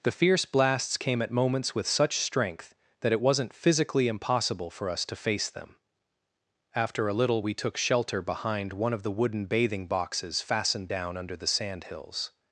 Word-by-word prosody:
The - - +2
fierce 180 0 +4
blasts 135 -1 +3
came 125 -3 0
at 115 - -3
moments 130 +1 +1
with - - -2
such 150 +1 +3
strength 105 -11 -1 0.3
that 120 - +1
it 110 - +3
wasn't 135 -2 +2
physically 155 -6 +3
impossible 105 -5 -1
for 80 - -6
us - - -1
to - - -8
face - - -1
them. - - -15 1.0
After 115 -1 -1
a 100 - 0
little 115 -1 +2
we 105 0 -2
took - - -4
shelter 120 -6 +1
behind 100 +1 -4
one 115 +4 -1
of 110 -4 -4
the 105 - -2
wooden 110 -1 -1
bathing 105 -2 0
boxes 90 - -1
fastened 95 - 0
down 90 -1 -5
under 90 0 -8
the - - -11
sandhills. 95 -6 -2
115 Hz, 175 wpm, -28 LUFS, 100-125 Hz, 1.0 s, fierce